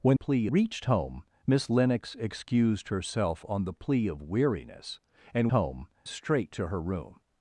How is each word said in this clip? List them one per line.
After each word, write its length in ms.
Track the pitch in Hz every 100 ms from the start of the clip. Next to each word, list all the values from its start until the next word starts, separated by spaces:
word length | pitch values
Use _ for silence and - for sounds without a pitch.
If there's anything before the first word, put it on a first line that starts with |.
When 160 | 127
plea 340 | 135 - 131
reached 400 | 107 160 220 -
home, 400 | - 107 65 64 - _
Miss 240 | - 135 -
Lennox 460 | 117 127 123 -
excused 720 | - 110 - - 120 117 104 -
herself 580 | 98 90 117 92 82 -
on 160 | 101
the 80 | 92
plea 340 | - - 131 107
of 140 | 73
weariness 800 | 73 104 143 98 - - - - _ _ -
and 180 | 120 117
home 400 | 117 73 65 76 _ -
straight 440 | - - 147 -
to 140 | - 87
her 140 | 92
room. 420 | 82 90 64 - _ _